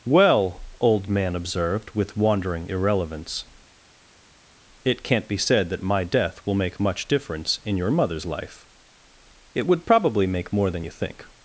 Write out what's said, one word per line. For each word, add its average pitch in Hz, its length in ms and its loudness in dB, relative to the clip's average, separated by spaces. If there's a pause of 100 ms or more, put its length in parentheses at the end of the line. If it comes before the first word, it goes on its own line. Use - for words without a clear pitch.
"Well," 127 560 4 (180)
old 107 280 4
man 98 280 0
observed 87 560 -4
with - 260 -2
wandering 95 500 0
irrelevance, 92 800 -2 (1400)
"it 127 180 0
can't 113 240 0
be 101 100 -2
said 98 320 2
that 87 140 -6
my 95 220 0
death 87 420 0
will 101 80 0
make 95 240 0
much 101 300 -2
difference 82 560 -2
in 101 120 -2
your 90 140 0
mother's 92 340 0
life." 76 440 -8 (840)
"It 120 120 -2
would 170 200 0
probably 143 400 4
make 90 260 -2
more 101 180 2
than 85 140 -6
you - 80 -8
think." - 360 -8 (180)